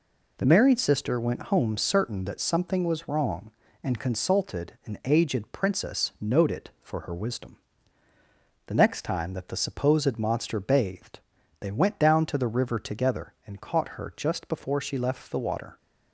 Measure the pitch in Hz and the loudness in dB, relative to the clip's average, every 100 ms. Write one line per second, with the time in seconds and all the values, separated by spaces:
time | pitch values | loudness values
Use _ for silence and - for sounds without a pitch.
0 | _ _ _ - 127 175 269 247 - 143 | _ _ _ 0 6 6 6 4 2 0
1 | - 123 120 120 - 190 117 104 - 196 | 2 0 0 -4 0 0 2 0 0 0
2 | - 98 95 - - 170 175 185 175 156 | 0 -4 -4 -4 -2 -2 0 0 0 -2
3 | - 151 127 85 107 _ _ _ 139 123 | -2 -2 0 -2 -8 _ _ _ -4 -2
4 | 127 113 - 196 190 87 - - - 107 | -2 -2 2 0 0 -6 -6 -10 -10 -6
5 | 131 156 165 120 107 - 196 - - - | 2 4 4 -2 -6 -2 0 0 -6 -4
6 | - _ 107 131 151 87 - _ - 92 | -6 _ 2 4 4 0 -8 _ -8 -8
7 | - 87 113 - - - _ _ _ _ | -6 -6 -6 -6 -12 -20 _ _ _ _
8 | _ _ _ _ _ _ - 107 196 - | _ _ _ _ _ _ -2 4 4 4
9 | - 90 85 92 - 92 - - 143 156 | -4 -2 -2 -6 -8 -6 -6 0 2 4
10 | 143 117 110 117 - 107 - 135 98 92 | 2 0 -2 -2 -2 -6 2 2 2 -6
11 | - - _ _ _ _ 101 104 196 - | -16 -20 _ _ _ _ -8 0 -2 4
12 | 151 160 156 139 123 117 127 113 - 104 | 4 4 2 -2 0 0 0 -2 -4 -2
13 | 127 107 87 _ - 98 - 165 - - | 0 -2 -10 _ -14 -14 -2 -2 -2 -8
14 | 92 - 147 170 - 160 - 139 - 135 | -10 -4 -4 -4 -6 -6 -2 -4 -2 -2
15 | 123 127 - 135 110 85 - - _ _ | -2 -4 -6 -4 -2 -4 -8 -18 _ _
16 | _ | _